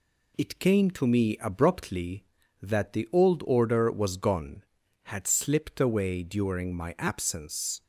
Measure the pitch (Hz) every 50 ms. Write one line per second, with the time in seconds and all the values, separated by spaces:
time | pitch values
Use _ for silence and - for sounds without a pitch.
0 | _ _ _ _ _ _ _ - 147 - - _ - 180 196 202 196 185 180 -
1 | 139 120 120 120 117 107 107 - - 110 95 - 131 170 180 - - - 95 90
2 | 87 87 95 104 _ _ _ _ _ _ _ _ - 95 110 104 98 - - 107
3 | - - - 180 185 190 180 151 - - 127 120 117 110 120 113 113 117 - -
4 | 104 98 92 92 - 107 98 82 73 69 - 101 _ _ _ _ _ _ _ _
5 | _ - 110 98 - - - - - - 143 156 151 - _ - 139 123 110 104
6 | 95 92 92 90 90 87 98 104 101 95 92 90 90 90 90 85 82 85 85 -
7 | - - - - - - - 82 76 - - - - - - - _